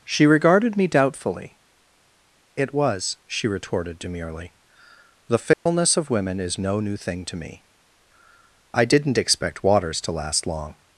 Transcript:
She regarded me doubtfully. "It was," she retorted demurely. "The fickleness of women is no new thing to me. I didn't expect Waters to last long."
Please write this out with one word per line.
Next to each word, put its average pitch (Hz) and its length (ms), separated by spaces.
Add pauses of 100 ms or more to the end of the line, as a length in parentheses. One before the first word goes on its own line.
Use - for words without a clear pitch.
She - 220
regarded 175 520
me 190 100
doubtfully. 131 720 (960)
"It 139 180
was," 131 440 (100)
she - 200
retorted 90 520
demurely. 85 540 (720)
"The 117 120
fickleness 170 580
of 156 120
women 95 300
is 90 180
no 98 220
new 104 180
thing 90 280
to - 100
me. 76 300 (1080)
I 120 120
didn't 143 340
expect - 460
Waters 95 380
to 90 100
last 76 340
long." 78 300 (220)